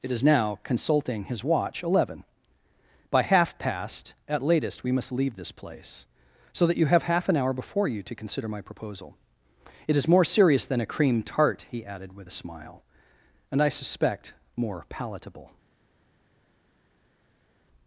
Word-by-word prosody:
It 130 - -5
is 120 0 -2
now 115 -9 +4
(consulting 125 -4 0
his 120 -2 -6
watch) - - -1
eleven; - - +1 0.9
by - - +5
half - - +3
past, - - -5
at 150 -2 -2
latest, 160 +2 0
we 125 - -1
must 130 0 -1
leave 135 -1 -2
this 90 -2 -6
place; - - -14 0.4
so 175 - +2
that 170 0 +1
you 165 - +3
have 170 +3 +5
half 175 +2 0
an 175 - +4
hour 130 -1 0
before 200 +11 -2
you 110 -5 -4
to 120 - -9
consider 110 0 -6
my 105 -1 -6
proposal. 100 -2 -13 0.7
It 150 -1 +3
is 145 - +1
more 180 +1 +7
serious 175 -5 +6
than 125 -3 -1
a 115 - -2
cream 125 -5 +1
tart," 150 +7 0
he 120 -2 -8
added, 95 -1 -12
with 95 -2 -16
a 90 - -2
smile; 85 -3 -12 0.7
"and 135 - 0
I 150 0 +4
suspect - - -1 0.2
more 100 -10 -5
palatable." - - -11
130 Hz, 160 wpm, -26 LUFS, 110-150 Hz, 0.9 s, more